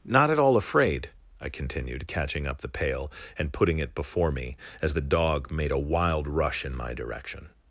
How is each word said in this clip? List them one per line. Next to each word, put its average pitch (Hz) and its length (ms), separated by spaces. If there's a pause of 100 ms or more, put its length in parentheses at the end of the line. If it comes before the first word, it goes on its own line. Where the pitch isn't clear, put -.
"Not 139 280
at 151 80
all 135 180
afraid," 95 520 (300)
I 67 100
continued, 65 580
catching 71 400
up 65 140
the 71 60
pail 67 440 (260)
and 78 160
putting 80 260
it 71 160
before 80 360
me 64 260 (240)
as 78 120
the 80 80
dog 76 500
made 78 200
a 69 80
wild 78 480
rush 76 380
in 65 100
my 60 180
direction. 58 580 (200)